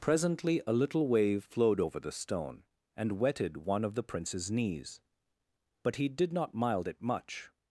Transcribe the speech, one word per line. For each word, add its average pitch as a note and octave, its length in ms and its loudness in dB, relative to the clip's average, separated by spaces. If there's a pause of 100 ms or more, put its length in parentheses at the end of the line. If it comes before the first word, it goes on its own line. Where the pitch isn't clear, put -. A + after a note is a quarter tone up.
Presently E3 640 2
a A2+ 80 2
little C#3+ 340 2
wave G#2 360 4
flowed G#2+ 400 2
over D#2 200 0
the D2 120 -6
stone, D#2 540 -6 (300)
and G#2 240 -2
wetted F2+ 460 -2
one G2 180 0
of G#2 120 -4
the A#2 80 -2
prince's F2+ 480 -6
knees. G2+ 500 -4 (800)
But A#2 140 0
he C#3 120 -2
did D#3 240 -2
not E3+ 220 -2
mild A2+ 340 0
it D#2+ 140 -8
much. - 480 -6 (220)